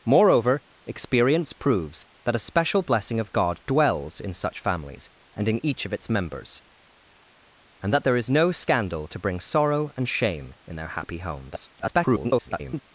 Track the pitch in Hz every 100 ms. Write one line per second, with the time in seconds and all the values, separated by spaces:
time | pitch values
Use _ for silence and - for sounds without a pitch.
0 | 113 143 208 135 113 143 _ - - -
1 | - 123 123 160 156 - 139 104 78 -
2 | - _ - - - 170 165 196 175 113
3 | - 113 107 117 87 87 - 135 147 82
4 | 73 - 95 90 95 - 101 87 71 65
5 | - _ _ - 104 110 151 131 92 98
6 | - 110 85 69 - - _ _ _ _
7 | _ _ _ _ _ _ _ _ 95 143
8 | 139 123 120 143 175 175 - 135 98 82
9 | 76 90 98 90 - 156 147 147 147 -
10 | 123 - 113 80 65 - - 80 80 -
11 | - 85 90 71 67 - - - - 175
12 | 165 113 92 120 - - 73 143 -